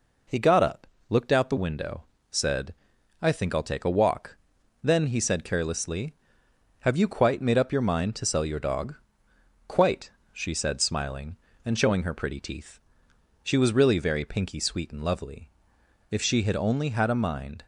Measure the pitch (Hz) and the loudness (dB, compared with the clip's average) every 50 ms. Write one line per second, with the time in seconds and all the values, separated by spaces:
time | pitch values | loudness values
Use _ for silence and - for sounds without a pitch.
0 | _ _ _ _ _ _ - 123 110 156 180 180 92 - - - - - _ _ | _ _ _ _ _ _ -4 2 4 6 6 6 4 2 0 -6 -18 -20 _ _
1 | _ _ 101 120 - - 139 131 127 - 143 113 92 82 78 71 85 82 - 78 | _ _ 0 0 2 4 2 2 4 0 -2 -2 -2 -2 -4 -4 -6 -8 -8 -12
2 | - _ _ _ _ _ - - - 76 69 65 67 - - _ _ _ _ _ | -16 _ _ _ _ _ -6 -2 0 0 0 0 -4 -8 -14 _ _ _ _ _
3 | _ _ _ _ 170 165 - - 101 85 - 80 78 - 71 69 - 92 90 98 | _ _ _ _ -2 -2 0 0 -2 -2 0 -2 -2 -2 -6 -2 -2 0 2 4
4 | 107 92 - - - - - _ _ _ _ _ _ _ _ _ - 131 165 165 | 4 2 2 -2 -10 -18 -20 _ _ _ _ _ _ _ _ _ 0 2 2 2
5 | 156 135 120 120 - - 95 85 - - 95 87 82 80 82 - - - 82 92 | 2 0 0 -2 0 0 0 -2 0 -2 0 0 0 0 -2 -4 -4 -4 -4 -6
6 | 120 156 _ _ _ _ _ _ _ _ _ _ _ _ _ _ - 131 123 156 | -6 -8 _ _ _ _ _ _ _ _ _ _ _ _ _ _ 0 0 2 2
7 | 214 214 - - 123 117 135 - 131 123 117 127 127 - 139 135 123 98 85 82 | 0 0 4 4 4 4 4 2 0 2 4 4 2 2 0 0 0 0 0 0
8 | 87 104 113 - - - - 80 78 78 76 73 71 69 67 67 71 - - - | 0 -2 -4 -4 -4 -2 0 0 -2 -2 -4 -4 -2 -2 -2 -2 -4 -8 -10 -16
9 | _ _ _ _ _ _ _ _ _ _ _ _ _ - - - 185 170 - - | _ _ _ _ _ _ _ _ _ _ _ _ _ -2 2 2 4 4 2 -4
10 | - - _ _ _ _ _ - - 92 80 - - 76 71 67 - - 82 73 | -8 -20 _ _ _ _ _ -8 -6 -6 -4 -2 -2 -4 -2 -2 -2 -2 -2 -2
11 | 71 69 67 69 71 78 90 _ _ _ _ _ _ 117 113 107 - 110 101 92 | -4 -4 -6 -8 -10 -12 -14 _ _ _ _ _ _ -4 0 2 2 2 2 2
12 | 85 87 76 - - 71 67 71 - - 71 - - - - _ _ _ _ _ | -2 -4 -6 -4 -6 -6 -6 -8 -10 -10 -10 -10 -12 -18 -20 _ _ _ _ _
13 | _ _ _ _ _ _ _ _ _ - - 131 127 120 107 123 139 131 107 87 | _ _ _ _ _ _ _ _ _ 0 2 4 4 4 6 6 6 6 4 4
14 | 76 82 76 76 73 _ - 104 92 - - 76 - - - 95 80 - - 73 | 2 0 0 0 -4 _ -4 -4 -4 -4 -6 -6 -6 -4 -4 -6 -8 -8 -10 -6
15 | 76 85 92 - 71 67 67 - - _ _ _ _ _ _ _ _ _ _ _ | -4 -4 -4 -4 -6 -12 -12 -16 -18 _ _ _ _ _ _ _ _ _ _ _
16 | _ _ 107 104 - - 127 120 98 107 90 71 90 104 120 139 151 147 110 117 | _ _ -6 -4 -2 0 0 0 2 0 0 0 0 0 0 0 -2 -2 0 0
17 | 110 113 120 120 113 87 76 67 67 69 73 - - | 0 0 0 0 0 -2 -4 -6 -8 -12 -14 -14 -16